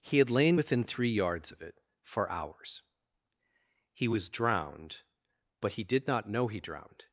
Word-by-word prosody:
He 145 - 0
had 135 -2 +7
lain 150 +8 +6
within 135 -7 +2
three 120 +1 0
yards 90 -7 0
of - - -21
it - - -16 0.2
for - - -3
hours. - - -6 1.1
He 125 - -1
was 105 -6 +1
drowned... 85 -9 -2 0.6
but 100 - -1
he 110 - -5
did 130 +4 0
not 110 -3 0
know 120 +4 +1
he 105 -4 -7
drowned.... - - -13
115 Hz, 170 wpm, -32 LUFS, 100-125 Hz, 1.1 s, had